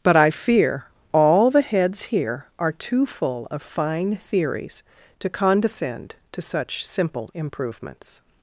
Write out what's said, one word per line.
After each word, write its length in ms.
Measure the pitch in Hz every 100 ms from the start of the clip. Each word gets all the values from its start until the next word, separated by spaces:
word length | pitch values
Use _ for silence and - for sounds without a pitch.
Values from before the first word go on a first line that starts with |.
But 120 | 185
I 160 | 160 151
fear 540 | - - 233 139 135 - _ _
all 380 | 156 151 180 247
the 100 | 285
heads 420 | 269 202 185 196
here 440 | - 190 113 131 - -
are 140 | 165
too 340 | 160 - 247 277
full 420 | - 139 123 113
of 120 | 147
fine 540 | - - 151 160 190 214
theories 680 | - 190 147 - - - _ _ _ _
to 100 | 185
condescend 880 | - 190 196 214 - 139 117 - - _
to 80 | -
such 460 | - 160 127 - -
simple 440 | - 165 127 113
improvements... 880 | 170 151 - 127 110 - - - - _ _